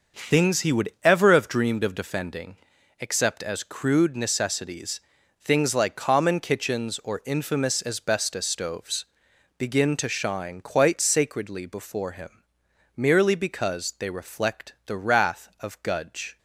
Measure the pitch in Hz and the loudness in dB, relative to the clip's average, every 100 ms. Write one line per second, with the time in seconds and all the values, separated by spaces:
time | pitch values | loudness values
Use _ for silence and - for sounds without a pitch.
0 | _ - - 151 180 180 160 117 107 _ | _ -18 2 4 4 2 0 0 0 _
1 | 160 180 202 170 113 123 117 113 104 95 | 4 6 8 6 4 -2 0 0 -2 -4
2 | 95 98 90 85 87 95 _ _ _ _ | -6 -6 -6 -8 -12 -18 _ _ _ _
3 | - - 113 - 107 98 - - 135 147 | -6 0 0 0 -8 -8 -8 -4 2 4
4 | 170 123 117 - 104 - 92 87 - - | 2 0 -4 -2 -2 -4 -8 -10 -10 -12
5 | _ _ _ _ - 147 143 123 104 - | _ _ _ _ 0 2 2 2 0 0
6 | - 135 170 175 - 139 - 120 113 104 | 2 4 4 0 -2 -2 -2 -4 -4 -8
7 | - 104 - 143 147 147 131 - 123 113 | -6 -8 -4 -4 -2 -2 0 -2 -4 -6
8 | - 107 - 95 - - 87 85 - - | -2 -2 -2 -6 -6 -4 -6 -8 -8 -10
9 | - _ _ _ _ _ 127 135 143 147 | -10 _ _ _ _ _ 0 2 2 0
10 | 123 - 110 98 87 90 - - 147 170 | -4 -4 -4 -4 -8 -12 -2 4 4 4
11 | - 156 147 120 101 95 90 101 - 107 | 0 2 0 -4 -8 -10 -10 -12 -8 -6
12 | 92 87 80 _ _ _ _ _ _ - | -6 -8 -16 _ _ _ _ _ _ -2
13 | 135 175 196 190 190 - 101 90 - _ | 4 4 4 2 -2 -2 -4 -2 -8 _
14 | 98 90 - - 110 - - _ - 98 | -8 -8 -12 -2 -2 -2 -20 _ -8 -6
15 | 104 120 95 - - _ 107 - - 87 | 4 4 4 -2 -18 _ -12 -6 -4 -4
16 | 82 - - - | -4 -12 -14 -14